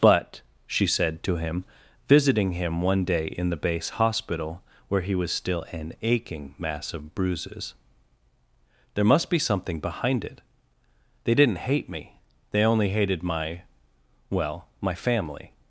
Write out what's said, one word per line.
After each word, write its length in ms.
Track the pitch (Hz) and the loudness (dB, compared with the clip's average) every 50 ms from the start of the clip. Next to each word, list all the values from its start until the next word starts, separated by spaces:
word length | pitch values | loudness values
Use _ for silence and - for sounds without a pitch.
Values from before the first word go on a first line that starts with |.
"But," 400 | - 107 95 87 - - - - - _ _ _ _ | 10 8 8 6 2 -6 -20 -20 -20 _ _ _ _
she 220 | - - - 104 | -6 0 0 0
said 360 | 87 - - 90 80 80 78 - | 0 2 0 0 0 -2 -2 -2
to 140 | - 87 | -2 -2
him, 260 | 82 80 82 82 92 92 - - - - - _ _ _ | 0 -2 -2 -2 -4 -6 -8 -20 -20 -20 -20 _ _ _
visiting 460 | - 139 151 135 139 117 107 98 95 87 | 6 6 6 8 4 2 2 2 0 0
him 280 | 87 90 82 82 85 | -2 -2 -2 0 0
one 240 | 87 92 95 95 92 | 2 2 2 2 2
day 220 | 92 90 82 80 | 0 0 -2 -2
in 240 | - - - 90 90 | -4 -4 -2 -2 -2
the 40 | 87 | -2
base 340 | 76 - 87 85 82 - - | 0 -2 -2 -2 -2 -6 -8
hospital, 720 | - - 110 113 110 - - - 85 80 80 78 82 87 - _ - - - _ | 0 0 0 2 2 -4 -6 -6 -6 -4 -4 -6 -8 -10 -14 _ -20 -20 -6 _
where 120 | 98 98 | -2 -2
he 140 | 87 98 98 | 0 0 0
was 160 | 90 90 85 | 0 0 -2
still 320 | - - - 92 90 85 - - | -4 -4 -2 -2 -2 -2 -4 -8
an 220 | - 80 78 80 - _ | -10 -8 -8 -10 -10 _
aching, 540 | - 113 123 117 - - 85 78 73 69 - | -2 0 0 0 -2 -8 -10 -10 -10 -12 -10
mass 360 | - 87 80 76 73 - - - | -6 -6 -6 -6 -6 -8 -8 -10
of 220 | 80 73 78 _ | -10 -10 -8 _
bruises, 600 | - 92 92 87 82 - - 82 90 - - - _ _ _ _ _ _ _ _ _ _ _ _ _ _ _ _ _ _ _ _ _ _ _ _ | -2 -2 -2 -2 -4 -6 -12 -12 -12 -14 -14 -16 _ _ _ _ _ _ _ _ _ _ _ _ _ _ _ _ _ _ _ _ _ _ _ _
"there 100 | 101 104 | 2 4
must 240 | 107 131 170 - - | 4 4 4 2 -2
be 100 | 180 156 | -2 -2
something 400 | - - 107 95 - - 85 78 | 0 -2 -2 -2 -2 -6 -6 -4
behind 460 | 76 85 85 - - 127 135 117 - | -6 -6 -6 -4 -2 -2 -2 -2 -4
it. 160 | - - - _ _ _ _ _ _ _ _ _ _ _ _ _ _ _ _ _ | -8 -12 -16 _ _ _ _ _ _ _ _ _ _ _ _ _ _ _ _ _
They 120 | - 117 | 0 4
didn't 240 | 131 143 123 98 85 - 123 | 4 4 4 2 -2 -2 -2
hate 180 | 139 147 - | -2 -2 -2
me. 300 | - 90 78 - - - _ _ _ _ _ _ _ | -6 -10 -10 -10 -12 -20 _ _ _ _ _ _ _
They 160 | - 104 107 | 2 2 4
only 240 | 113 113 110 107 95 | 4 4 4 2 2
hated 340 | 98 107 104 95 95 82 85 | 2 0 0 0 0 -2 -2
my 380 | 87 82 80 80 80 85 87 - - _ _ _ _ _ _ _ _ _ _ _ _ | -4 -2 -2 -4 -6 -8 -10 -14 -20 _ _ _ _ _ _ _ _ _ _ _ _
well, 380 | 98 92 78 76 78 87 - _ _ _ | -2 -2 -2 -2 -4 -8 -12 _ _ _
my 140 | 104 95 85 | -4 -4 -4
family." 580 | - - 123 123 110 87 76 73 73 - - _ _ _ _ | -2 -2 0 0 0 -2 -4 -8 -12 -14 -18 _ _ _ _